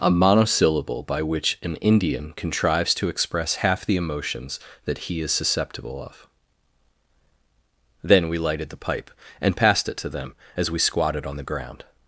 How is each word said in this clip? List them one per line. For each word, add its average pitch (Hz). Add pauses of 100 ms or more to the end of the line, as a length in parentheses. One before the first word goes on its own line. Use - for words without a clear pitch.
a 90
monosyllable 87
by 73
which 80
an 87
Indian 80
contrives 82
to 101
express -
half 95
the 101
emotions 73 (260)
that 73
he 82
is 78
susceptible -
of. - (1800)
Then 87
we 82
lighted 78
the -
pipe, - (280)
and 98
passed 107
it -
to -
them 69 (240)
as 87
we 82
squatted 76
on 71
the 71
ground. 64 (220)